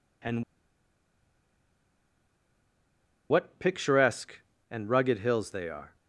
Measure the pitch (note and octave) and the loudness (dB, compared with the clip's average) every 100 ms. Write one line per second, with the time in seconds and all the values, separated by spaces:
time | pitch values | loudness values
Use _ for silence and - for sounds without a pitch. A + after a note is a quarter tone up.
0 | _ _ A#2 A#2 A#2 _ _ _ _ _ | _ _ -6 -6 -6 _ _ _ _ _
1 | _ _ _ _ _ _ _ _ _ _ | _ _ _ _ _ _ _ _ _ _
2 | _ _ _ _ _ _ _ _ _ _ | _ _ _ _ _ _ _ _ _ _
3 | _ _ _ E3 - _ F3+ F3 - C3+ | _ _ _ 0 0 _ -4 -2 2 4
4 | C3 - - - _ _ _ A2+ G#2 B2+ | 4 2 -14 -20 _ _ _ -10 0 0
5 | C3 A2 A#2 A#2 G2 G2 E2+ D2+ C#2+ _ | 2 0 0 -2 -4 -8 -8 -10 -16 _